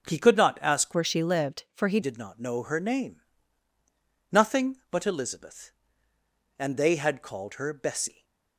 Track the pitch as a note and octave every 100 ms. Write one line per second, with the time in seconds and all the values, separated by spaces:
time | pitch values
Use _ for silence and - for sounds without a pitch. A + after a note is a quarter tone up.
0 | - D#3+ A#3+ G#3 F3 - D3 C#3+ - F3
1 | E3 E3+ E3 F3 C#3+ - _ - G3 G#3+
2 | C#3 A2+ G#2 F#2+ B2 A#2+ G#2+ D#3 G3 C4+
3 | F3 E2+ _ _ _ _ _ _ _ _
4 | _ _ _ G3 G#3+ C4+ C4 C4 _ F3
5 | G#3 E3 A#2+ F2+ - - - _ _ _
6 | _ _ _ _ _ - C#3 C3+ D3+ E3
7 | D3+ C3+ - G2+ G#2 - C#3+ D3 D3 -
8 | - _ _ _ _